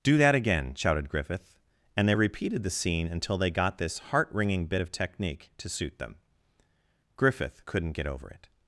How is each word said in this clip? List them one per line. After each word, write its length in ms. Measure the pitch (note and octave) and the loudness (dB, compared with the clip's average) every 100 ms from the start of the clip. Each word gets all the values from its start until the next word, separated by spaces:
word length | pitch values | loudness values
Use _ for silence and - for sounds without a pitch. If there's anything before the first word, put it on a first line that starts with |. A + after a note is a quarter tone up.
"Do 140 | - D3 | 4 6
that 180 | C#3+ | 6
again!" 380 | C#3 A2 E2 C2 | 6 4 2 0
shouted 340 | C2+ E2+ D2+ D2 | 0 2 2 0
Griffith, 480 | D2+ D2 F2+ - _ _ _ _ | -4 -4 -8 -8 _ _ _ _
and 120 | - G2+ | 2 4
they 80 | |
repeated 480 | G#2+ G#2 - - G3 | 4 4 2 -4 -2
the 60 | F#2+ | -4
scene 380 | - F#2 E2 E2 | -2 0 0 -2
until 300 | E2+ - G2 | -4 -2 0
they 140 | F#2 | 0
got 260 | E2 F#2 - | 0 -2 -2
this 220 | E2 - | -6 -6
heart 300 | - C#3+ - | -2 -2 0
wringing 340 | G#2 G2+ F#2+ | -2 0 0
bit 160 | E2 F#2 | 0 -2
of 120 | F2 | -4
technique 600 | - F2+ - F#2+ D2+ - - | -6 -8 -4 -6 -6 -14 -18
to 120 | E2+ | -12
suit 300 | - D2 - | -6 -8 -8
them. 180 | A#1 - _ _ _ _ _ _ _ _ _ - | -14 -14 _ _ _ _ _ _ _ _ _ 0
Griffith 480 | C3+ - B1+ - | 0 0 -8 -8
couldn't 280 | - G2 E2 | -6 -4 -4
get 140 | D2+ D2 | -4 -6
over 220 | C2 G1+ | -6 -12
it. 200 | - - _ | -20 -20 _